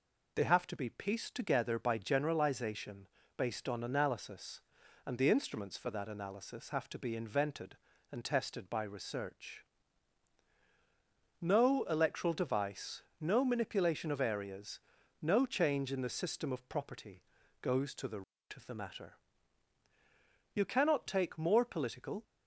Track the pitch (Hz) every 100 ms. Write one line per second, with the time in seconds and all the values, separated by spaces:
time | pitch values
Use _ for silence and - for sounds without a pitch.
0 | _ _ _ - 127 180 - - 127 -
1 | - 220 - - 202 131 113 117 120 113
2 | 101 139 147 165 147 120 113 104 - 98
3 | 98 _ _ - 123 - - 120 120 139
4 | 147 113 - 95 - - _ _ - -
5 | - 117 135 254 - 226 98 - 123 104
6 | 101 104 98 98 - 113 - 139 - 113
7 | 123 113 113 123 151 - 95 - _ _
8 | _ 123 - 143 - - 95 117 107 98
9 | - 135 101 _ - - _ _ _ _
10 | _ _ _ _ _ _ _ _ _ _
11 | _ _ _ _ 170 208 254 269 - 156
12 | 160 - 175 160 - 107 101 101 - -
13 | _ _ 156 220 262 240 226 208 175 156
14 | 160 139 123 104 101 98 107 - _ _
15 | _ _ 151 208 262 - 160 143 131 135
16 | 127 - 175 - 147 127 _ 156 - 131
17 | 110 92 _ _ _ _ 139 131 139 -
18 | 123 104 95 _ _ - - 110 95 -
19 | 92 - _ _ _ _ _ _ _ _
20 | _ _ _ _ _ - 196 247 302 311
21 | - 190 180 - 160 220 240 165 123 -
22 | - 190 _ _